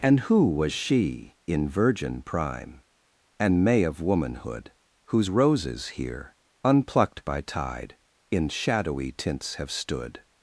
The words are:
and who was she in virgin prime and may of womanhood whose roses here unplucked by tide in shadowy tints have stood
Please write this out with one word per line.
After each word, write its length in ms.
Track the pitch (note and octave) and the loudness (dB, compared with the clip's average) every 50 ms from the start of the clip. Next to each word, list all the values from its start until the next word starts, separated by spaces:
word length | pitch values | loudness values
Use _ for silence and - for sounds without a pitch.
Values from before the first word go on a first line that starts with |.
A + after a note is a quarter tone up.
| - | 6
and 180 | C3+ C#3 C3+ | 6 6 6
who 260 | - - A3+ A3 D#3+ G2 | 6 4 4 6 6 4
was 240 | D2+ D2 D#2 D2+ - | 4 2 0 0 -2
she 640 | - - - C#3+ B2+ G2 C#2+ B1 A1+ A1 A#1 _ _ _ | -4 -2 2 2 2 2 0 -2 -8 -14 -18 _ _ _
in 240 | - E2+ D2+ D2+ C#2+ | -2 -2 0 0 0
virgin 540 | C#2 F#2 A2 B2+ A#2 - D2 B1+ B1+ B1+ - | 0 2 2 2 2 0 -4 -6 -6 -8 -10
prime 580 | - - E2+ D#2+ C#2 B1+ B1 B1+ - - - _ _ _ _ _ _ _ _ _ _ _ _ | -6 -4 -4 -4 -4 -6 -10 -14 -16 -18 -20 _ _ _ _ _ _ _ _ _ _ _ _
and 240 | G#2 G2 F2+ F2+ F#2 | 2 2 4 4 4
may 200 | A2 B2 A#2 F2 | 4 4 4 4
of 180 | D#2+ D2+ D#2 | 2 -2 -2
womanhood 720 | D#2+ F2+ G2 F2 C#2+ B1 B1 A#1 B1 A#1+ A1+ A1+ - - _ _ _ _ _ _ _ | 0 0 2 0 0 -2 -6 -10 -10 -10 -10 -10 -12 -18 _ _ _ _ _ _ _
whose 220 | - - A2+ G#2 | -2 0 0 0
roses 640 | F#2+ F#2 A#2 C3+ D3+ D#3 A#2+ D#2+ C2+ A#1 A1+ - - | 2 2 2 4 4 2 0 -2 -6 -8 -8 -10 -12
here 460 | - - C2 B1 B1 C2+ - - _ _ _ _ _ _ - | -8 -8 -6 -6 -6 -10 -12 -16 _ _ _ _ _ _ 2
unplucked 640 | C3 C#3 C#3+ C3 - - C3+ G#2+ - _ - _ | 4 4 4 4 2 2 2 2 2 _ -12 _
by 160 | D2 C#2+ D2 | -6 -6 -6
tide 560 | C#2+ - - - C#2+ C2 B1 A#1+ B1 - - _ _ _ _ _ _ _ | -6 -6 -6 -6 -6 -6 -8 -10 -12 -14 -18 _ _ _ _ _ _ _
in 160 | G#2+ F2+ D#2+ | 0 0 0
shadowy 640 | C#2+ - - - C#3 A#2+ G#2+ F#2+ D#2+ C#2+ C2+ C2+ C2 | 0 -2 -4 -2 0 0 0 0 -2 -4 -4 -6 -8
tints 440 | - - - F2+ D2 C2 - - - | -8 -6 -4 -4 -4 -4 -8 -10 -8
have 140 | - D2 C#2 | -10 -8 -8
stood 520 | - - - - D#2+ B1+ A#1+ A#1+ A1+ - _ _ _ _ | -8 -8 -6 -6 -6 -6 -6 -10 -14 -18 _ _ _ _